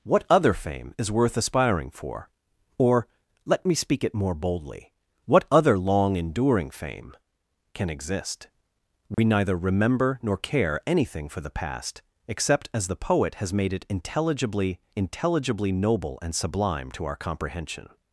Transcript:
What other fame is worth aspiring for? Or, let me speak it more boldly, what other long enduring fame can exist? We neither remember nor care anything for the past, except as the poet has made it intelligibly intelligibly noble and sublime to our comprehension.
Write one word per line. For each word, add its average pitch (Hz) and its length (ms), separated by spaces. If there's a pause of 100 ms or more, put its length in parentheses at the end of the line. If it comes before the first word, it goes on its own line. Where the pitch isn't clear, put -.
What - 280
other 156 220
fame 64 440
is - 140
worth 117 260
aspiring 110 540
for? - 400 (480)
Or, 123 280 (380)
let - 220
me 175 80
speak - 280
it - 120
more 98 180
boldly, 76 600 (320)
what - 260
other 147 260
long 98 380
enduring 87 560
fame 57 420 (640)
can 98 120
exist? 80 600 (600)
We 113 140
neither 101 320
remember 113 680
nor 101 140
care 85 500
anything 117 420
for - 120
the 73 100
past, - 500 (260)
except - 460
as 98 140
the 90 100
poet 127 400
has 92 160
made 98 220
it 92 160
intelligibly 104 920 (160)
intelligibly 117 720
noble 92 520
and 82 120
sublime 80 580
to - 140
our 71 120
comprehension. 78 720 (240)